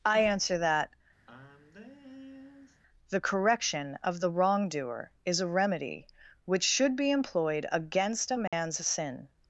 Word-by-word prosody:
I 215 0 +5
answer 200 -4 +2
that, 155 -3 +2 2.2
The 195 -1 -1
correction 190 -9 +1
of 180 -1 -2
the 180 -1 +1
wrongdoer 180 - 0
is 180 0 +1
a 185 - -1
remedy 175 - -1 0.4
which 185 0 +1
should 265 0 +4
be 280 0 +1
employed 170 - 0
against 190 +9 0
a 255 - 0
man's 170 -7 -3
sin. 145 -5 -2
180 Hz, 120 wpm, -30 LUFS, 160-200 Hz, 2.2 s, I